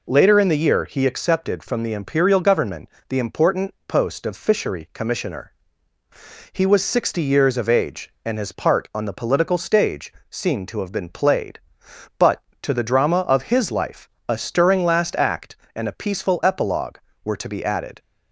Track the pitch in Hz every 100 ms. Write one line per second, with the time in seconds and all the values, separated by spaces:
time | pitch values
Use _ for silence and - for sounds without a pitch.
0 | - 135 190 208 196 147 156 98 80 135
1 | 131 - - 160 - 87 - 117 113 104
2 | 98 156 185 190 190 175 113 82 - _
3 | _ 131 117 - 165 185 196 _ - 151
4 | 95 - 110 95 - 214 120 90 78 -
5 | 113 120 101 78 - _ _ _ _ _
6 | _ - - - - - 190 196 - 240
7 | - - 139 139 135 123 107 117 80 -
8 | - _ 113 107 104 - 165 113 - 107
9 | 107 92 117 139 165 180 - 214 135 73
10 | - - _ - 180 120 95 110 95 101
11 | 87 - 143 117 55 - _ _ - -
12 | - _ 165 - _ _ - 123 113 131
13 | 147 180 - 131 - 247 190 104 69 -
14 | - _ - 113 - - 180 190 175 165
15 | 170 - 123 85 - - _ - 110 -
16 | 202 202 - 180 185 185 107 85 64 -
17 | _ _ 107 104 110 104 - 98 76 -
18 | _ _ _